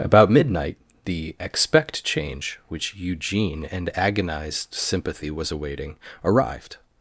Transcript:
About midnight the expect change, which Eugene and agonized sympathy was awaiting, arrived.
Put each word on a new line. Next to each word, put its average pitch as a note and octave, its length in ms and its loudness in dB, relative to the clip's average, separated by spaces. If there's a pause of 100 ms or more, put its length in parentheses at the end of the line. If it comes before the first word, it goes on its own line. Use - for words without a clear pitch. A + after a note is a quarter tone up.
About G#2 280 8
midnight G#2+ 460 4 (280)
the E2 340 -6
expect - 640 0
change, - 540 -6 (120)
which - 260 -8
Eugene F2 760 -2
and F2+ 260 -4
agonized F2+ 800 -2
sympathy D#2+ 560 -4
was D#2 200 -4
awaiting, D2 440 -6 (280)
arrived. - 540 0 (240)